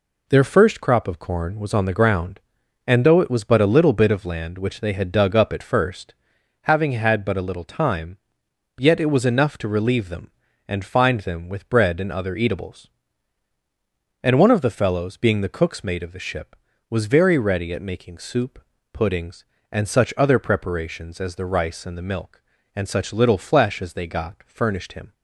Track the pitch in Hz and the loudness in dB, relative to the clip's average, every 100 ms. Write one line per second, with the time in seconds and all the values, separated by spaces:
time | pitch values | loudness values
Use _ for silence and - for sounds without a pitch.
0 | _ _ _ 135 135 190 214 - - 117 | _ _ _ 4 6 6 4 4 0 0
1 | - 87 - 87 85 107 104 110 95 92 | 0 -8 -6 -4 -4 -6 -2 0 0 2
2 | 113 95 90 101 _ _ _ _ - 123 | 2 2 -4 -12 _ _ _ _ 0 2
3 | 139 175 175 120 - 110 101 127 170 107 | 6 4 2 -4 2 4 6 6 4 4
4 | 107 101 90 82 82 92 95 - 110 98 | 2 2 -4 -6 -8 -6 -8 -6 -6 -4
5 | 95 104 98 110 104 80 - 120 80 - | -2 2 2 4 2 -2 -2 -2 -2 -8
6 | - _ _ _ _ _ - 156 156 117 | -20 _ _ _ _ _ 0 0 0 0
7 | 113 110 101 98 92 90 85 - 151 85 | 0 0 -2 -4 -4 -8 -10 -4 -2 -2
8 | 82 95 _ _ _ _ _ - 135 165 | -8 -16 _ _ _ _ _ 0 2 2
9 | 151 139 123 120 147 - 107 104 113 123 | 2 2 2 2 0 -2 -4 -2 0 -2
10 | 92 85 - _ _ _ - 98 95 127 | -4 -12 -14 _ _ _ -8 -8 -2 2
11 | 127 120 95 85 87 98 _ 120 95 87 | 2 0 -4 -8 -8 -12 _ 2 2 0
12 | 95 90 92 90 117 95 85 - _ _ | -6 -6 -6 -2 -2 -2 -8 -16 _ _
13 | _ _ _ _ _ _ _ _ _ _ | _ _ _ _ _ _ _ _ _ _
14 | _ _ 131 127 208 233 123 - 98 90 | _ _ 2 6 6 6 0 0 0 0
15 | 90 - 117 107 95 - 170 - 101 87 | -6 0 0 2 -4 0 -2 -2 -6 -6
16 | 87 92 - - - _ _ _ _ 113 | -8 -12 -12 -12 -14 _ _ _ _ -4
17 | 107 143 190 160 101 90 85 - 95 90 | 2 4 4 2 2 -2 -2 -6 -8 -10
18 | - 85 - 123 131 - _ _ _ - | -12 -18 -6 -4 -4 -8 _ _ _ -4
19 | 104 90 87 - _ _ _ 110 107 131 | -2 -2 -8 -16 _ _ _ -4 0 0
20 | 110 - 139 123 - 98 92 87 82 - | 0 0 2 2 0 -4 -2 -6 -8 -12
21 | 82 82 95 87 92 92 82 - 92 87 | -16 -10 -10 -8 -4 -2 -2 -8 -12 -10
22 | 92 92 - _ _ _ _ - 95 101 | -8 -8 -10 _ _ _ _ -10 -4 -4
23 | - 104 120 98 - 151 107 - 90 - | -4 0 2 2 2 2 2 -4 -10 -10
24 | 85 85 82 - _ - 113 95 - 92 | -8 -8 -8 -14 _ -4 -4 -4 -10 -16
25 | - _ | -18 _